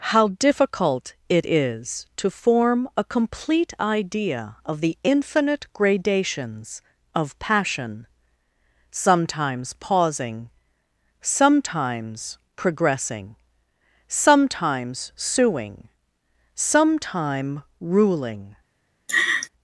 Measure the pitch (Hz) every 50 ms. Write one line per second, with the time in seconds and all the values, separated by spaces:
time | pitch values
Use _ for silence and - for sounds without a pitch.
0 | - - - 220 220 208 190 _ - 285 277 - 277 - - - 190 156 131 127
1 | _ - - _ _ _ 180 170 - - 165 156 139 123 113 113 120 - - -
2 | - _ _ - - 196 - - - 240 233 233 233 240 240 240 254 - _ -
3 | 208 _ - 247 226 - - - - - 311 330 339 - - - 202 214 214 214
4 | 208 180 - 214 214 185 135 117 110 107 107 _ _ - 156 151 160 165 165 _
5 | - - 277 285 277 - - 311 294 285 294 - - _ _ - 208 196 202 196
6 | 175 208 196 190 185 - - 151 131 113 107 110 113 - - - _ _ _ _
7 | _ _ _ 165 156 143 - _ - - 214 208 185 - - - 127 113 104 110
8 | 120 _ _ _ _ _ _ _ _ _ _ _ _ _ _ _ _ _ - -
9 | - 202 180 170 165 - - 151 147 139 127 123 123 - - _ - - 196 185
10 | 175 160 147 - 131 117 113 113 117 117 _ _ _ _ _ _ _ _ _ _
11 | _ _ _ _ - - - - 277 285 294 294 - - - 160 135 123 120 117
12 | 113 110 110 113 - - - _ _ _ _ - - 185 160 143 165 151 135 127
13 | - - 127 107 95 104 113 _ _ _ _ _ _ _ _ _ _ _ _ _
14 | _ _ - - - 302 294 285 277 262 - - 175 156 139 127 123 123 127 -
15 | - - _ - - - - 254 247 233 180 131 107 107 98 95 - - _ _
16 | _ _ _ _ _ _ _ _ _ _ _ - - - - 302 311 311 320 302
17 | - - - 180 156 143 139 135 135 139 139 147 - _ _ _ 170 170 180 202
18 | 214 202 180 151 131 117 110 101 98 101 101 _ _ _ _ _ _ _ _ _
19 | _ - - - - - - - - - _ _